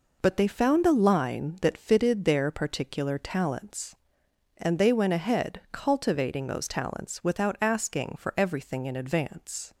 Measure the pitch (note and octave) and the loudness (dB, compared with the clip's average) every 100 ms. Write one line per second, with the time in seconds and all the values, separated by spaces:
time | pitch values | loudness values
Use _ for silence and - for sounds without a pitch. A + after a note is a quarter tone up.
0 | _ _ F#3+ F#3 G3+ - B3 D#4 F4 C#4 | _ _ 0 2 0 2 2 4 6 6
1 | G3 F#3 B2+ A#2+ C#3+ F3 D#3+ - - A3 | 6 4 2 -4 -6 0 0 0 2 4
2 | A#3+ A3+ D#3+ D3 C#3+ - D3+ - C#3 - | 4 2 2 2 0 -2 -6 -4 -6 -4
3 | C#3 C#3 - F#3 E3+ B2+ G#3 - - - | -4 -4 -4 -2 0 -2 -8 -12 -14 -16
4 | _ _ _ _ _ _ E3+ E3+ G#3+ A#3+ | _ _ _ _ _ _ -2 4 4 4
5 | G3 E3+ F#3 A3 - - _ - - C#4 | 2 0 0 0 -2 -8 _ -4 0 0
6 | - C#3+ C3 C#3 C3+ - - - C3 - | 0 0 -2 -4 -6 -6 -4 -6 -6 -8
7 | - - F3 F3 G#3 - A3 A3+ - D#3 | -10 -4 -4 0 -2 0 -2 0 -2 -4
8 | - - - - G3 D3 - C3 C3 B2+ | -6 -6 -6 -2 -2 -2 -6 -6 -4 -6
9 | C3 E3 C#3+ - - - - _ | -2 -2 -2 -8 -12 -12 -12 _